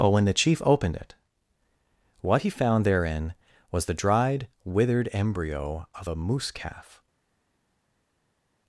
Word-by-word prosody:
But 100 Hz, -, +6 dB
when 105 Hz, +1 st, +5 dB
the 95 Hz, -, +3 dB
chief 160 Hz, -, +3 dB
opened 105 Hz, -, +4 dB
it -, -, -15 dB, 1.1 s
what 115 Hz, -, +3 dB
he 205 Hz, -, 0 dB
found 115 Hz, -, +2 dB
therein 85 Hz, -3 st, 0 dB, 0.4 s
was 85 Hz, -2 st, -1 dB
the 85 Hz, -, -2 dB
dried, 120 Hz, +9 st, +1 dB, 0.2 s
withered 115 Hz, +5 st, +1 dB
embryo 80 Hz, -7 st, -4 dB
of 90 Hz, -2 st, -11 dB
a 85 Hz, -, -4 dB
moose 115 Hz, -, -3 dB
calf. -, -, -13 dB
100 Hz, 130 wpm, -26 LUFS, 85-120 Hz, 1.1 s, But